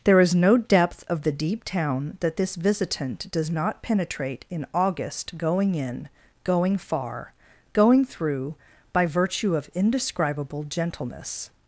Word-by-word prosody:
There 195 -2 +8
is 180 -1 +6
no 180 +7 +7
depth 190 -7 +3
of 170 -3 -2
the 155 0 +1
deep 160 +10 -3
town 150 -3 -3
that 165 0 -1
this 190 0 -1
visitant 195 -4 -2
does 160 -1 -1
not 155 -2 -2
penetrate 165 - -3
in 160 -6 -6
August 180 -1 -2
going 180 +4 +1
in, 135 -1 -5 0.4
going 185 +2 +2
far, 195 - -6 0.4
going 245 +6 +7
through, 150 - -4 0.4
by 180 -1 +4
virtue 180 +3 0
of 150 -2 -3
indescribable 170 - -1
gentleness. 150 -4 -5
175 Hz, 140 wpm, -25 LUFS, 150-195 Hz, 0.4 s, There